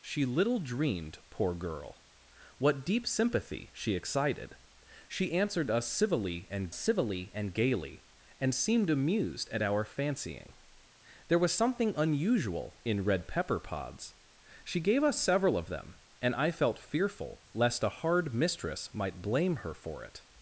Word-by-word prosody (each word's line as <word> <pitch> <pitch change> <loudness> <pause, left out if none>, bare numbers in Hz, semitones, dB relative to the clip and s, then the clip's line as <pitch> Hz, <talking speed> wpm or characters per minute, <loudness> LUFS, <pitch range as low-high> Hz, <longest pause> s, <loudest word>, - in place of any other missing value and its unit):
She 145 -3 -1
little 190 - +2
dreamed, 120 - -3
poor 90 - -1
girl, 85 -4 -8 0.5
what 140 0 +2
deep 235 +6 +1
sympathy 230 0 0
she - - -2
excited; - - -1 0.5
she 190 -2 -2
answered 180 -3 +1
us 120 0 +1
civilly 110 - 0
and 95 -3 -5
civilly 105 - 0
and 105 -3 -4
gaily, 115 -4 -1 0.3
and 130 -1 +2
seemed 215 - +3
amused 155 +9 +1
at 110 -1 -1
our 105 +1 +1
fancying 140 +5 -5 0.7
there 170 +1 +6
was 175 -1 +4
something 230 +1 +2
unusual 155 - +1
in 105 -5 0
red 95 -4 +1
pepper - - -1
pods; - - -9 0.5
she 175 - -2
gave 220 - +4
us 290 - +3
several 190 0 +4
of 80 - -4
them, - - -9 0.2
and 125 -1 +2
I 150 +6 +2
felt 165 -3 +1
fearful 200 +6 -3
lest 120 +1 +2
a - - -3
hard 165 -5 +2
mistress 170 +7 -1
might 95 -4 -4
blame 140 - +1
her 80 - -8
for - - -10
it. - - -15
145 Hz, 150 wpm, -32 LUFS, -, 0.7 s, there